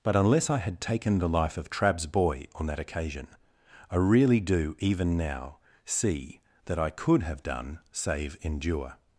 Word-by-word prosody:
But 105 -2 +1
unless 125 +12 +5
I 145 - +3
had 90 -9 -5
taken 115 -3 +1
the 90 -1 0
life 80 -1 +1
of - - -8
Trabb's 90 -5 +1
boy 80 -4 0
on 80 - -5
that 75 0 -4
occasion, 80 -2 -7 0.6
I - - 0
really 115 +7 +6
do 85 -6 0
even 95 -3 +1
now 70 -4 -5 0.3
see 70 -2 -1 0.2
that 85 - -3
I 80 -1 +1
could 160 - +3
have 75 -5 -7
done 65 +6 -7
save 75 -1 -3
endure. 80 -2 -4
85 Hz, 170 wpm, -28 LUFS, 75-100 Hz, 0.6 s, really